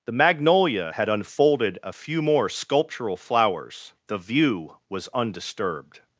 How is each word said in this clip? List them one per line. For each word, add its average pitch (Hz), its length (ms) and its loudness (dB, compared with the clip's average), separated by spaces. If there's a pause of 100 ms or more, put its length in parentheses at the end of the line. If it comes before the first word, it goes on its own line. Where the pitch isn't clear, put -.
The 117 60 -8
magnolia 147 800 2
had 104 160 -2
unfolded 110 720 2
a 95 100 -12
few 156 300 -8
more 151 280 2
sculptural 139 680 -2
flowers; 98 800 0 (140)
the 104 100 -4
view 104 580 -2 (140)
was 95 240 -8
undisturbed. 92 840 -6 (200)